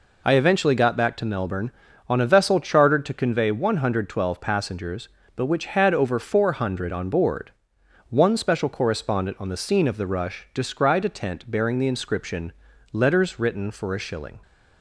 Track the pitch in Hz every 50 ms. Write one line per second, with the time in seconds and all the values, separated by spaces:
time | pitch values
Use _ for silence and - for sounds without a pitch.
0 | _ _ _ _ _ 127 135 135 131 170 190 185 - 151 135 117 120 117 98 110
1 | 117 117 - - 123 110 104 95 92 90 95 95 104 123 _ _ _ _ - _
2 | _ - 123 123 123 117 190 196 190 - 196 175 - - - 156 147 143 151 147
3 | 143 - 131 - 135 123 113 120 113 107 107 110 165 214 226 160 135 123 113 113
4 | 104 - - 110 95 90 87 - - - 104 101 - - 95 90 87 87 87 110
5 | - - _ _ _ _ _ - 127 135 170 165 - - - 196 190 196 175 147
6 | 139 120 127 117 - - - 202 202 190 151 - 123 101 95 90 90 87 92 90
7 | 90 95 113 175 180 110 73 - - - _ _ _ _ _ _ _ _ _ _
8 | _ _ 113 123 165 196 226 220 - - 170 - - 135 - - 131 113 107 -
9 | - - 107 95 92 95 - - 98 95 90 - - - 202 202 170 127 101 104
10 | 101 92 95 92 87 87 - - - _ _ - 127 - - - 143 135 156 190
11 | - 107 - - - 95 87 82 - 120 110 107 113 117 123 127 135 131 127 -
12 | - - 107 92 - - 101 85 82 82 - - - - - - _ _ - 107
13 | 120 139 170 185 185 175 - - 117 117 - 101 101 101 - - - 95 95 95
14 | - - 90 80 73 52 - 98 - _ _ _ _ _ _ _